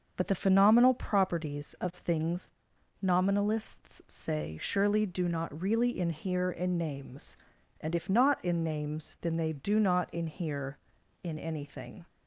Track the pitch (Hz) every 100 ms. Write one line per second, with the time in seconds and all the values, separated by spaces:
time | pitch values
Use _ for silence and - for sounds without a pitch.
0 | _ - 180 196 196 190 202 226 254 254
1 | - 202 190 170 156 143 - - 180 -
2 | - 165 160 175 - _ _ _ _ _
3 | 190 180 185 202 202 220 - - - -
4 | - - - 156 156 156 - 196 202 208
5 | 208 180 175 170 165 160 185 226 247 -
6 | 170 156 185 180 180 - 180 175 160 139
7 | 135 135 - - - _ _ _ 160 165
8 | - 202 277 - 175 170 165 151 147 151
9 | - - 170 165 160 147 - 214 202 180
10 | - 170 165 - 165 143 135 143 _ _
11 | _ _ 170 156 165 156 147 - 123 117
12 | 170 _